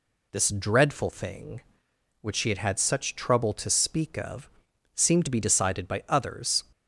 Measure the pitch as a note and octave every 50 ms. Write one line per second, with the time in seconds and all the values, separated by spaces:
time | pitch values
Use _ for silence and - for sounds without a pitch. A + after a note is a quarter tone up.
0 | _ _ _ _ _ _ - G2+ - - G#2 G2 - G#2+ G#2 A#2 D3 D3 - -
1 | - F2+ - - - F#2 G2 G2 - D3+ - A#2+ - _ _ _ _ _ _ _
2 | _ _ _ _ - G#2+ G2+ - - A#2 G2+ - G#2 G2+ F#2+ - - - C#3+ C3
3 | - - - - - - B2+ A#2+ A#2+ G#2+ G#2+ - - - - - - - - D#3+
4 | D#3+ - - - - - - C3 - - _ _ _ _ _ _ _ _ _ -
5 | - - E3+ F3 E3 D3 B2+ A2+ G#2+ G2+ - - - F#2+ F#2+ - F2+ - G2+ G2+
6 | - - D#3 C#3+ - F#2+ - G#2 A#2+ - - - - _ _ _ _